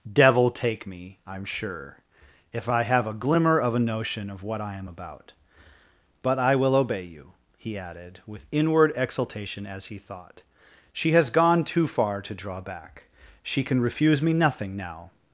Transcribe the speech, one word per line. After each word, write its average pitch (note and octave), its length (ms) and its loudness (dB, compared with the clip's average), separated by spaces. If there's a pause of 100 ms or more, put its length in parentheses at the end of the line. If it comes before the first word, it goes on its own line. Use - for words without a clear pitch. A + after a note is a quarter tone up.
(100)
"Devil B2 380 6
take A2+ 380 -4
me, F#2 400 -14
I'm F#2+ 180 -10
sure, E2+ 540 -10 (540)
if A#2 140 -6
I A#2+ 160 2
have A#2+ 220 2
a A2 80 -6
glimmer D#3+ 460 2
of A#2+ 160 0
a A#2+ 40 2
notion A2 500 -4
of G2 120 -12
what G#2+ 180 -6
I G#2 160 -8
am F#2+ 120 -12
about, E2+ 480 -16 (880)
but C3 180 0
I C3 160 4
will C3+ 180 4
obey A2+ 300 2
you," D#2 300 -16 (240)
he G#2+ 200 -8
added, F2 480 -14
with G#2 240 -14
inward D#3 460 4
exultation, A2+ 680 -4
as G2 220 -10
he G2+ 100 -12
thought, - 440 -18 (520)
"She - 180 0
has D#3 180 6
gone E3 340 4
too E3+ 220 0
far G#2 360 -2
to G#2+ 120 -10
draw F#2+ 280 -10
back F2 420 -14 (400)
she - 200 -2
can C3 180 2
refuse C#3+ 400 2
me D#3+ 120 2
nothing B2+ 420 0
now!" F2 360 -10 (220)